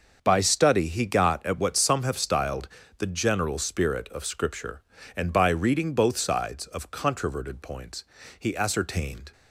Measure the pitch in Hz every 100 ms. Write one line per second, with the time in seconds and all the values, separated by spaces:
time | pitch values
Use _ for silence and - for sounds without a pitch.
0 | _ _ - 95 95 - 156 107 80 90
1 | 110 101 87 80 87 87 98 - - 135
2 | 127 123 - 78 69 67 - - - _
3 | 98 87 113 104 78 69 - - 82 64
4 | - - - - 80 - 62 - _ -
5 | - - 87 95 92 82 113 147 160 131
6 | 113 127 - 65 58 - - - - -
7 | 143 131 85 69 65 64 - 67 58 -
8 | - - - - 113 95 104 - 90 -
9 | 69 60 - _ _